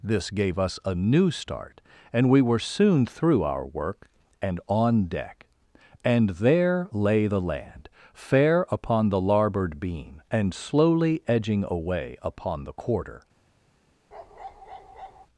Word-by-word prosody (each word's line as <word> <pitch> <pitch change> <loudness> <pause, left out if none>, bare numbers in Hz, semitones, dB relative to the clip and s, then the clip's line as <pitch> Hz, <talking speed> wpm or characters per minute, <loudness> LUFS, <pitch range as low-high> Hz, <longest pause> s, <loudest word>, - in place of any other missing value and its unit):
This 105 -4 -2
gave 95 -3 -2
us 95 -2 -2
a 95 -1 -3
new 130 - +3
start, 155 - -9 0.3
and 125 +2 +3
we 135 +1 +7
were 120 -3 +2
soon 190 - +3
through 160 - +1
our - - -4
work, - - -8 0.3
and 95 -3 -4
on 110 0 +2
deck; 85 - -9 0.6
and 120 -4 +3
there 175 - +2
lay 105 +1 +2
the 100 -2 0
land, 90 0 -8 0.2
fair 155 +7 +3
upon 110 -2 0
the 100 -1 0
larboard 100 -5 +1
beam, 75 -5 -9
and 100 -6 0
slowly 160 - +2
edging 110 -3 0
away 85 -7 -5
upon 70 - -7
the - - -13
quarter. - - -6
105 Hz, 130 wpm, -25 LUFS, 95-135 Hz, 0.6 s, we